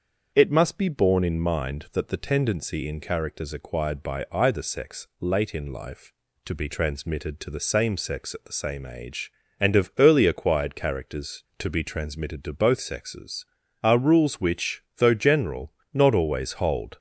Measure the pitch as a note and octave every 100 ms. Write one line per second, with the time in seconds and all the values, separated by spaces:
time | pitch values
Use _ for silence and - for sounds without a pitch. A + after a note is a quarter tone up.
0 | _ _ _ - A#2+ D3 E3+ - F#2+ C#3
1 | F#2+ F#2+ F2 E2 E2+ D#2+ C2 C#2+ - F#2
2 | - - - C#3 B2+ F2 - E2 C#2+ D#2
3 | - E2+ D#2 - D2+ D2+ - E2 D2+ D2
4 | C#2+ C#2 B1 F2 B2+ G2 - - - -
5 | - _ F2 F#2+ G#2+ D#2+ C#2+ A#1+ A1+ -
6 | - _ _ _ - D#2 D2 - D#2+ C#2+
7 | - D2+ D#2 D2 - D2 - G#2+ A2+ F#2+
8 | - C#2 - - - - D2 C#2+ C2 A#1+
9 | A#1+ - - _ _ _ G2+ G2+ F#2 -
10 | C#3+ D3+ F#2 - F2+ D2+ C#2+ - D#2 C2+
11 | - D2+ C#2+ - _ _ - D#2+ D2+ D#2
12 | D2+ D2+ D2+ D2 D#2+ C#2+ A2 - - B1+
13 | - - - - - _ _ _ A2 A#2+
14 | C#3 E3 D3 - F2 F2 - - _ _
15 | A#2+ A2 C#3 D3+ F#2 B1+ C#2+ _ _ C#3
16 | C#3 G#2+ D#2 C2+ C2 - F2 C2 G#1+ -